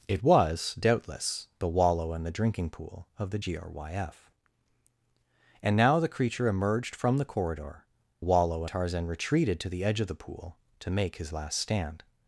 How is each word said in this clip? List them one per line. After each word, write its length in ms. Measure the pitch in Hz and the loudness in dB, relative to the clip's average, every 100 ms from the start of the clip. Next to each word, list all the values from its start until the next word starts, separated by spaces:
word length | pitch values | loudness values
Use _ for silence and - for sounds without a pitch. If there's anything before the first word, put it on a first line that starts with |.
| - | -2
It 160 | 95 | 0
was, 520 | 123 170 82 80 - - | 6 6 6 0 -6 2
doubtless, 680 | 113 117 - - - - - _ | 4 4 0 -8 -6 -8 -12 _
the 80 | 90 | 0
wallow 460 | 87 90 85 82 | 4 4 4 -2
and 120 | 82 | -4
the 60 | 82 | -4
drinking 400 | 87 110 101 82 | 0 0 0 -6
pool 360 | - 85 90 - - | -6 -12 -14 -16 -8
of 120 | 98 | -6
the 80 | 101 | -4
GRYF. 760 | 98 82 85 80 76 92 80 - _ _ _ _ _ _ _ _ _ _ _ _ _ _ | -4 -6 -8 -12 -8 -6 -6 -10 _ _ _ _ _ _ _ _ _ _ _ _ _ _
And 140 | 104 | 2
now 240 | 104 123 165 | 4 6 4
the 100 | 160 | 0
creature 380 | - 123 - 120 | 0 -2 0 0
emerged 480 | 95 98 113 123 | 2 2 0 -2
from 220 | - 123 135 | -2 0 0
the 80 | |
corridor 600 | 139 - 85 78 73 - _ _ _ _ | -2 -2 -2 -4 -10 -14 _ _ _ _
wallow 460 | 85 90 85 82 80 | 4 4 4 0 -4
Tarzan 400 | 92 90 87 85 | -2 -2 -2 -4
retreated 520 | 85 - 156 139 85 | -4 0 2 2 0
to 100 | 92 | -4
the 140 | 90 | -2
edge 160 | 98 107 | -2 0
of 80 | 101 | -2
the 80 | 76 | -6
pool 420 | - - 82 - _ _ | -10 -12 -12 -16 _ _
to 120 | - | -2
make 240 | 95 92 - | 0 0 -4
his 180 | 80 | -8
last 260 | 80 76 - | -6 -6 -6
stand. 440 | - 107 78 78 - _ | -2 -2 -2 -8 -20 _